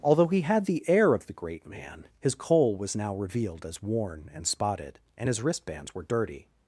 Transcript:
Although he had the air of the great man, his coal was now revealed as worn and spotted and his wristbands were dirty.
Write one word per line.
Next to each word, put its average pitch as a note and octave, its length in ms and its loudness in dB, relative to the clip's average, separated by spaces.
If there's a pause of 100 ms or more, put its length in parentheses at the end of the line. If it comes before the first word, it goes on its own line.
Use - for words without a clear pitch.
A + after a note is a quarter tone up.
Although D3+ 240 6
he F#3 140 2
had G3+ 240 2
the F3 220 0
air F#3 260 6
of - 140 0
the - 60 -14
great E2 320 -10
man, C#2+ 420 -14 (120)
his - 160 0
coal C#3+ 400 2
was G2 200 -6
now G#2 200 -2
revealed F#2+ 500 -4
as F2 160 -12
worn G2 520 -4
and E2+ 140 -8
spotted F2+ 520 -4 (180)
and A#2+ 120 -2
his A2+ 140 0
wristbands E2 520 -6
were F2+ 100 -10
dirty. F#2+ 440 -4 (200)